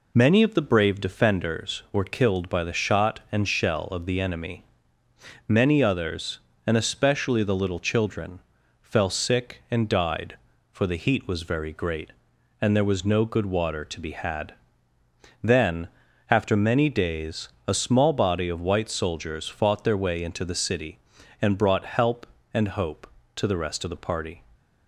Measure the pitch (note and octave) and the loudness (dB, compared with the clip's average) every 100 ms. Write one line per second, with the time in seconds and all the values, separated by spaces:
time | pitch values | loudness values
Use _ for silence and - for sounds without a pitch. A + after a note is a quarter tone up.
0 | _ A#2+ B2+ G3+ A3 F3 C#3+ A2+ G2+ G2 | _ 4 6 6 4 0 2 4 4 0
1 | G2 - A2+ F#2+ E2 D#2+ - - - G2+ | -6 2 2 2 -2 -6 -8 -12 -4 -4
2 | F#2+ - A#2+ F#2 F2+ F2+ E2+ - - G2+ | -4 0 2 2 -2 -4 -2 -4 0 2
3 | G#2+ - - G#2+ G2+ - F#2+ D#2 E2 F2+ | 2 -2 -6 -2 -2 0 -2 -2 -6 -6
4 | F2 F#2 F#2 E2+ E2+ E2+ _ _ _ _ | -4 -2 -2 -4 -8 -14 _ _ _ _
5 | _ _ - - - G#2+ C3+ D3+ A2+ F2+ | _ _ -20 -18 2 4 6 4 4 0
6 | E2 E2+ - - _ _ - A2+ A2 - | -4 -6 -10 -12 _ _ 0 0 0 0
7 | C#3 C#3+ - A#2 G#2 F#2+ F#2+ F2 - A#2 | 0 0 0 0 0 0 -2 -4 -2 -2
8 | G#2 E2+ E2+ F2+ _ _ _ _ _ A#2 | -2 -4 -12 -14 _ _ _ _ _ 2
9 | F#2+ - - B2 B2+ - _ A#2+ G#2+ G2 | 2 0 0 0 -2 -20 _ -2 0 0
10 | E2+ E2 F2+ - _ _ _ - F#2+ F2 | 0 -4 -8 -16 _ _ _ -4 -2 0
11 | - C3 - F2 E2 E2 D#2 D#2+ F2 D#2+ | 0 -2 -2 -6 -4 -6 -6 -6 -6 -6
12 | - _ _ _ _ _ G#2+ G#2+ G2+ F#2+ | -10 _ _ _ _ _ 2 2 2 0
13 | F#2+ G#2+ A2+ A#2 G2+ F2+ E2 D#2 D2 - | 2 2 2 0 0 -2 -2 -4 -10 -10
14 | D#2+ D2+ F2 D#2 D#2 - _ _ _ _ | -10 -8 -6 -6 -10 -16 _ _ _ _
15 | _ _ - _ G#2 B2+ G2+ E2+ E2 _ | _ _ -20 _ 4 4 4 0 -8 _
16 | _ _ _ A2+ - G#2+ G#2 B2+ D3+ A#2 | _ _ _ 2 4 2 4 2 2 0
17 | F2 D#2+ D#2+ - - _ - G2 - B2 | -2 -2 -8 -10 -14 _ -4 -4 2 4
18 | D3+ C3+ G2 F2 F2 E2+ F2 G#2 A2 - | 4 4 2 2 -2 -2 0 0 0 -4
19 | F#2+ E2 D#2+ D#2+ - - G#2 G#2 - G2+ | -2 -4 -6 -8 -10 0 0 2 0 0
20 | F#2+ E2+ E2+ - F2 F2 - E2+ D#2+ - | 0 -2 -6 -6 -6 -4 -4 -4 -6 -14
21 | _ - - - G#2+ G2 G2 F#2+ - - | _ -20 -20 -2 0 2 2 2 0 0
22 | A#2+ A#2+ - - _ A#2 G#2 G#2 E2+ D2+ | 0 0 -12 -20 _ -2 -2 -2 -4 -6
23 | - - _ - G#2 F#2 D#2 - F2+ E2 | -20 -20 _ -6 -2 -2 -2 -6 -8 -8
24 | - E2+ D#2+ D#2+ - _ _ _ | -6 -6 -6 -14 -20 _ _ _